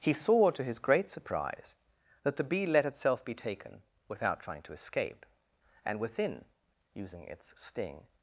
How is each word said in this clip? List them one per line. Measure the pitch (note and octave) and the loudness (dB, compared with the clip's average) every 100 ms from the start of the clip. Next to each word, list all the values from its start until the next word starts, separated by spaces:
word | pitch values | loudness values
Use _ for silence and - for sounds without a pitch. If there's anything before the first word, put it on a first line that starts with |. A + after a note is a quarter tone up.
He | - | 2
saw, | D3 - A#3 G3 | 2 4 8 6
to | - | 4
his | B2+ A#2 | -4 -2
great | - D3 G3 | 4 4 4
surprise, | - - E2+ C#2 - - - _ _ _ _ | -10 -4 -2 -2 -6 -14 -20 _ _ _ _
that | C#3+ | -2
the | C#3 | 0
bee | C#3 F3+ | -2 0
let | F#3+ D3+ C#3+ | 4 4 4
itself | - C#3 B2 | 0 2 2
be | - | -2
taken | A#2 A#2 G2 - - _ _ _ | -6 -4 -6 -10 -18 _ _ _
without | G2+ G#2 E2 | -2 0 0
trying | - D2+ | -6 -10
to | - | -10
escape, | D#2 - C#3+ E2+ - - _ _ _ _ _ | -12 -4 -2 -2 -6 -20 _ _ _ _ _
and | - G#2+ | -6 -4
within | A2 - G#3 C#2 - _ _ _ _ | -4 -2 -4 -4 -14 _ _ _ _
using | - F#2+ F2 | -12 -10 -12
its | - D#2+ - | -14 -14 -16
sting. | - - B2 F2+ C#2+ - _ | -14 -10 -8 -8 -10 -20 _